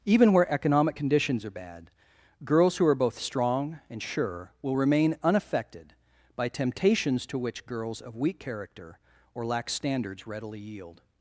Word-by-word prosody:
Even 225 0 +7
where 180 -2 +5
economic 150 0 +2
conditions 140 -5 +1
are 110 - -8
bad, 85 -2 -15 0.5
girls 175 +5 +5
who 175 - +4
are 145 - +6
both 125 -3 -1
strong 135 +5 -2
and 110 -2 -10
sure 90 +2 -5
will 135 -1 -2
remain 150 +4 +3
unaffected 180 +5 -1 0.4
by 120 0 -2
temptations 135 - +1
to 135 - -6
which 120 -2 -6
girls 115 -1 -7
of 120 -2 -15
weak 155 +10 -2
character 105 -8 -11 0.3
or 120 -1 -7
lax 120 0 -3
standards 115 -9 -4
readily 110 0 -10
yield. 100 -5 -14
125 Hz, 155 wpm, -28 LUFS, 110-150 Hz, 0.5 s, Even